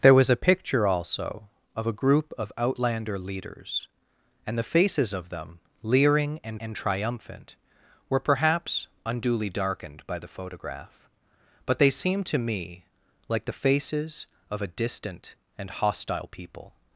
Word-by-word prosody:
There 135 0 +11
was 130 0 +7
a - - +7
picture 140 - +3
also 95 +3 -2 0.3
of 110 - -4
a 115 - 0
group 140 +7 +2
of 110 -3 -6
Outlander 120 -4 -1
leaders, 95 +1 -6 0.6
and 110 +2 -3
the 115 - 0
faces 155 - +4
of 90 -2 -6
them, 85 -1 -10 0.2
leering 145 +5 +3
and 110 -1 -8
and 110 0 -8
triumphant, 110 +4 -5 0.5
were 135 - +1
perhaps 155 +5 +2 0.2
unduly 115 -2 -1
darkened 90 -6 -5
by - - -5
the - - -14
photograph, 90 -1 -11 0.6
but - - +1
they 140 - +7
seemed 185 +7 +5
to 150 - +1
me 90 -7 -5 0.4
like - - -1
the - - -5
faces 150 +2 +1 0.2
of 105 0 -5
a - - -1
distant 105 0 -2 0.2
and 100 - -8
hostile 105 +1 -1
people. - - -15
115 Hz, 145 wpm, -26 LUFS, 100-140 Hz, 0.6 s, There